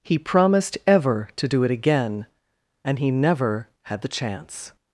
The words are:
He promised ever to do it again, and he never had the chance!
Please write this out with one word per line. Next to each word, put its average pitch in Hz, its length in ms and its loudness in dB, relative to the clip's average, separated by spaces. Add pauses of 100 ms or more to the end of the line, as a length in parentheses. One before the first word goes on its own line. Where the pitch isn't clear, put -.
He 165 140 0
promised 190 600 2 (100)
ever 131 480 2
to - 120 -4
do 127 160 2
it 123 80 0
again, 117 540 0 (580)
and 139 160 -2
he 135 120 0
never 131 580 0 (140)
had 104 200 -8
the 135 60 -6
chance! - 640 -10 (220)